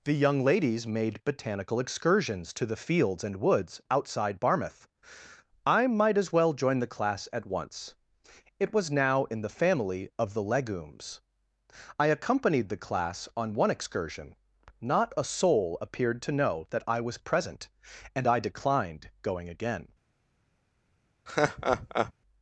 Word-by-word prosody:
The 145 - +2
young 140 -2 +4
ladies 115 -3 +3
made 110 -1 -2
botanical 115 -6 -3
excursions 125 - +1
to 125 - -2
the 110 -2 -4
fields 110 - +1
and 105 -2 -5
woods 95 - +1
outside - - 0
Barmouth; - - 0 0.8
I 225 +4 +6
might 215 -4 +4
as 195 -3 +1
well 165 -1 +5
join 130 -1 +1
the 120 - -2
class 105 -1 -3
at 120 -3 -5
once. 95 -3 -7 0.7
It 195 0 0
was 210 -7 +2
now 135 -1 +3
in 115 -1 -6
the 105 0 -7
family 95 - +1
of 115 -3 -1
the 110 - -1
Legumes. 100 - -4 0.8
I 145 - +5
accompanied 155 - +2
the 105 -3 -6
class 85 +2 -4
on 115 -2 -3
one - - +3
excursion. - - -5 0.5
Not - - +2
a - - +1
soul - - +2
appeared 120 -1 -2
to 150 -3 -2
know 80 - +1
that - - -1
I 115 0 +1
was 120 -1 -5
present, - - -2 0.5
and 130 - -1
I 120 0 +5
declined 115 - -2
going 85 -1 -4
again. 85 - -5
120 Hz, 140 wpm, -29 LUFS, 105-145 Hz, 0.8 s, I